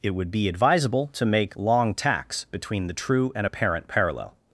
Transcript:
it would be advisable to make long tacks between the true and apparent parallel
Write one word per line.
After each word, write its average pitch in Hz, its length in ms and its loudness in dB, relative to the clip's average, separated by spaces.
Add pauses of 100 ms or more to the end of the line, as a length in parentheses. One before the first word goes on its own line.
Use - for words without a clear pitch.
it 104 80 0
would 92 200 -4
be 104 180 0
advisable 131 640 2
to - 120 -2
make 107 320 2
long 113 380 2
tacks - 580 -2
between 98 360 -4
the 87 60 -6
true 131 420 0
and 104 100 -2
apparent 92 460 -2
parallel 76 480 0 (180)